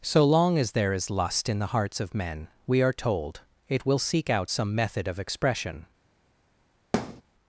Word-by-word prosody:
"So 155 Hz, -3 st, +6 dB
long 165 Hz, +4 st, +5 dB
as 125 Hz, -8 st, +1 dB
there 100 Hz, -4 st, +1 dB
is 95 Hz, +2 st, -2 dB
lust 90 Hz, +2 st, 0 dB
in 110 Hz, -4 st, -1 dB
the 105 Hz, +3 st, -2 dB
hearts 100 Hz, -2 st, -1 dB
of 105 Hz, -4 st, -6 dB
men," 80 Hz, -6 st, -5 dB, 0.2 s
we 130 Hz, 0 st, +3 dB
are 130 Hz, 0 st, +5 dB
told, -, -, -3 dB, 0.3 s
"it 130 Hz, -1 st, -1 dB
will 135 Hz, +1 st, +3 dB
seek 160 Hz, +5 st, 0 dB
out 95 Hz, -6 st, 0 dB
some 105 Hz, -1 st, -1 dB
method 115 Hz, -1 st, -1 dB
of -, -, -7 dB
expression. -, -, -2 dB
110 Hz, 175 wpm, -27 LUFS, 100-135 Hz, 0.3 s, So